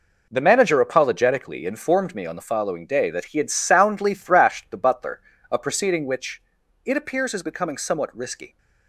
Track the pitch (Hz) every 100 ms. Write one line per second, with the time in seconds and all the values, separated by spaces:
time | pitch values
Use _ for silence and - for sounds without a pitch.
0 | _ _ _ - 165 247 220 143 120 165
1 | 139 - 123 131 - 65 85 107 - 180
2 | 185 104 82 85 - 110 104 87 82 139
3 | 95 85 - 151 135 - - 180 208 202
4 | 202 202 - 175 120 - _ 101 127 123
5 | 73 - _ _ _ 120 139 - 196 170
6 | 135 127 - - _ _ _ _ - 277
7 | 294 262 262 196 165 - 175 135 - 151
8 | 117 101 123 - - _ _ _